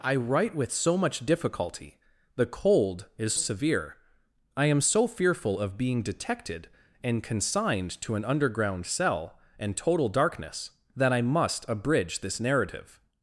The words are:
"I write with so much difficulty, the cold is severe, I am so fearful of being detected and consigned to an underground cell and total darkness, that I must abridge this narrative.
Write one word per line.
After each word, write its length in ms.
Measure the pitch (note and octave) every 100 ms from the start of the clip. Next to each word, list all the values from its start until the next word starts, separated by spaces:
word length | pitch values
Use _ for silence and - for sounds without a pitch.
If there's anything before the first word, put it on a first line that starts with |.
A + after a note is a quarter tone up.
"I 120 | C3
write 400 | C#3 A#2+ C#3 A3+
with 180 | D#3+ A#2+
so 240 | - E3+ F3+
much 300 | E3+ - B2
difficulty, 720 | E3 - - F2 - D2 _ _ _ _
the 120 | - A#2
cold 600 | - G3 F#3+ G2 F2+ - -
is 160 | A2
severe, 640 | - - G2+ D3+ A2+ D2+ - _ _ _ _ _ -
I 100 | D3
am 140 | C#3+
so 280 | - - F#3+
fearful 500 | - F3+ E3 G#2+ G2
of 180 | G#2 G2+
being 260 | B2+ A#2+
detected 680 | G2+ - - A#3+ - E2 - _ _ _
and 220 | B2+ A#2
consigned 760 | - A2 - G3 A3 G#2+ F2+ -
to 120 | -
an 100 | G#2+
underground 600 | G#2+ D3 C#3+ G#2+ G#2 F#2 F2
cell 500 | - F3+ F#2 E2 - _ -
and 180 | G#2 F#2+
total 320 | - E3+ A#2+
darkness, 600 | B2+ E3 - D2+ - - _ _
that 180 | B2 C3
I 100 | B2
must 460 | A#2+ D#3+ B2+ - -
abridge 520 | A2 C3+ D3+ E2+ -
this 180 | F#2+ -
narrative. 640 | A#2+ C#3 F#2 A1+ G1+ - _ _